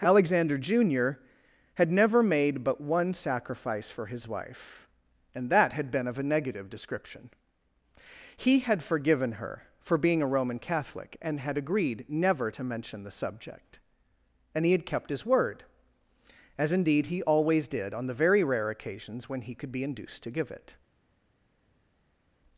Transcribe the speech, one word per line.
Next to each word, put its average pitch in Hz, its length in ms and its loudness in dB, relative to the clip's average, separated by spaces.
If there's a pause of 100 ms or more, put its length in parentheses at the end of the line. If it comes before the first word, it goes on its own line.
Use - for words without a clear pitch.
Alexander 170 560 4
Junior 139 600 2 (560)
had 170 160 2
never 220 320 6
made 147 400 2
but 131 180 0
one 170 320 0
sacrifice 123 800 -4
for 113 160 -8
his 117 200 -10
wife, - 600 -10 (480)
and 127 140 -6
that 185 240 4
had 143 180 -4
been 127 160 0
of 123 100 -6
a 139 60 -4
negative 131 460 -2
description. 113 600 -12 (1040)
He 262 240 4
had 226 240 0
forgiven 139 500 2
her - 340 -10 (120)
for - 180 0
being 165 240 2
a 143 60 0
Roman 127 320 0
Catholic, - 640 -6
and 151 160 -4
had 135 180 -4
agreed 143 500 -2
never 151 440 0
to 135 140 -8
mention 113 400 -6
the 101 80 -12
subject; - 680 -10 (760)
and 160 80 0
he 170 80 6
had 180 140 2
kept - 240 -4
his 143 160 -6
word, 196 400 0 (920)
as 147 140 0
indeed 156 360 2
he 180 140 -4
always 156 460 2
did 104 260 -4
on 120 120 -6
the 127 80 -4
very 175 300 4
rare 117 260 0
occasions 117 580 -10
when 131 140 -6
he 113 120 -10
could 135 180 -10
be 127 120 -4
induced 120 400 -10
to 117 80 -8
give 143 180 -4
it. - 260 -16 (1800)